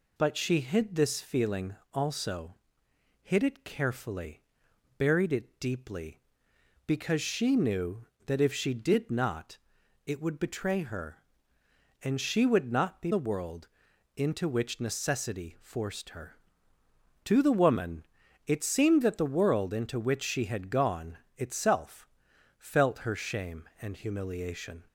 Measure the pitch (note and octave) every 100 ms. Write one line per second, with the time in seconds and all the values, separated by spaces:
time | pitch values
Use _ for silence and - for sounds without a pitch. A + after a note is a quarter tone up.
0 | _ _ D3+ - - E3 B2+ G3+ A3 E3
1 | D3 - - C3 A2 G2 F#2+ G2+ _ C#3
2 | C#3+ C#3+ - F2+ D#2+ - _ _ _ _
3 | _ _ - F#3 C4+ - - - C3+ B2
4 | - F#2 D#2+ D2+ _ _ _ _ _ _
5 | C#3 E3 F#3+ C3 - _ B2+ B2+ B2+ F#2+
6 | D#2 - _ _ _ _ _ _ - D3+
7 | - D#3 - - A#3+ C4+ C3+ F#2+ F2 G#2+
8 | - _ - C3+ C#3+ - C#3 A#2+ A2+ A3+
9 | - A#2+ B2 D#2 - - _ _ _ _
10 | - C#3+ D#3+ D3+ E3+ - F#3+ F#3+ C#3 G2+
11 | D#2 - _ _ _ _ _ _ _ _
12 | C3+ C3+ - G#3+ B3 G#3+ C3 A#2+ F3 -
13 | E3+ G3 A#2 G2 F2 E2+ - _ _ _
14 | _ - C#3+ D#3 E3+ A#2+ A#2+ - A#2 -
15 | - C#3 - F#2 E2+ - - B2 G#2 -
16 | - E2+ D#2+ - _ _ _ _ _ _
17 | _ _ - A3+ C#4+ G#3+ F3 G#2+ F2 D#2+
18 | - _ _ _ - D3+ - - D4+ D#4+
19 | A#3+ - D3 C#3+ G3+ A2+ F#2+ A2 A2+ B2+
20 | A#2 C3+ - - G2+ A2 F#2+ B2+ C3+ E2+
21 | E2 E2 _ - B2 - A3 D3 D2 -
22 | - _ _ _ _ _ - D3+ C3+ -
23 | A#2+ G#2 - A2+ F2+ D#2+ D#2+ _ G#2+ F#2
24 | A2 G2+ F#2+ F2+ F2+ F2 - E2+ -